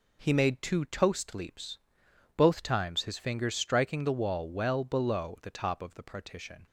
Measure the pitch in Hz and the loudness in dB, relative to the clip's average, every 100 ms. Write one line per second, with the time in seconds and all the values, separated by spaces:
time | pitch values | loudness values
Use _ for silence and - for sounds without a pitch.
0 | _ _ 156 143 135 131 - 180 151 - | _ _ 2 4 4 2 -2 -2 -2 2
1 | 190 190 - 98 - - - - _ _ | 2 2 -6 -8 -10 -10 -14 -14 _ _
2 | _ _ _ - 160 170 - 113 90 85 | _ _ _ 4 4 4 -2 -2 0 -4
3 | - - 127 120 120 - - 120 131 151 | -4 -6 -6 -2 -4 -4 2 2 2 -2
4 | 143 127 107 90 82 90 117 131 131 131 | -2 0 0 0 -4 -2 0 0 0 0
5 | 123 104 82 90 101 - 95 87 87 - | 2 0 -4 -10 -14 -4 -4 -4 -8 -14
6 | - 101 - 87 - - - | -14 -14 -12 -14 -14 -16 -20